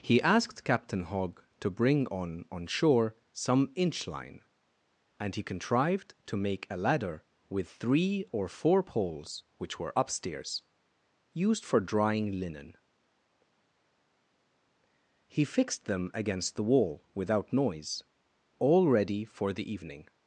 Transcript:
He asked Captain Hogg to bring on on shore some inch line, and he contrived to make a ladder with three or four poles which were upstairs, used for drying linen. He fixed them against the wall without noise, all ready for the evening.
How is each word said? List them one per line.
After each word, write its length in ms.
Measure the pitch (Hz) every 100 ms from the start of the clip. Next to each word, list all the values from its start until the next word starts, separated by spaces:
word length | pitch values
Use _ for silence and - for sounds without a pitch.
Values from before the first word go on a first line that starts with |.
He 200 | - 120
asked 420 | 160 220 220 -
Captain 400 | - 120 - 98
Hogg 380 | 85 98 92 - _ _
to 100 | 104
bring 380 | 90 120 147 131
on 380 | 92 87 82 -
on 140 | 87
shore 480 | 85 - 160 123 113 - _
some 380 | - - 131 135
inch 320 | 185 180 - -
line, 340 | 71 64 - _ _ _ _ _ _ _ _
and 160 | 101
he 80 | 104
contrived 720 | - 92 - 120 151 190 - -
to 120 | - 101
make 300 | 101 98 -
a 80 | 92
ladder 460 | 104 151 98 78 _ _ _
with 200 | 98 90
three 560 | - 113 143 190 196 185
or 160 | 110 92
four 340 | - 151 190
poles 640 | 180 117 90 76 78 - _ _
which 220 | 87 -
were 160 | 80
upstairs, 680 | - - - 92 71 - - _ _ _ _ _ _ _
used 300 | 160 202 220
for 160 | - 120
drying 600 | 87 107 107 107 107 95
linen. 340 | 90 73 76 - _ _ _ _ _ _ _ _ _ _ _ _ _ _ _ _ _ _ _ _ _ _ _ _ _
He 160 | -
fixed 420 | 147 - 254 -
them 240 | - 95 90
against 420 | 113 104 95 -
the 80 | -
wall 400 | 107 135 92 73 _
without 400 | 101 92 107 -
noise, 500 | 127 131 78 76 - - _ _ _ _ _
all 280 | 127 180 175
ready 380 | 117 98 104
for 260 | 110 - 98
the 180 | 95 -
evening. 380 | 101 82 71 - _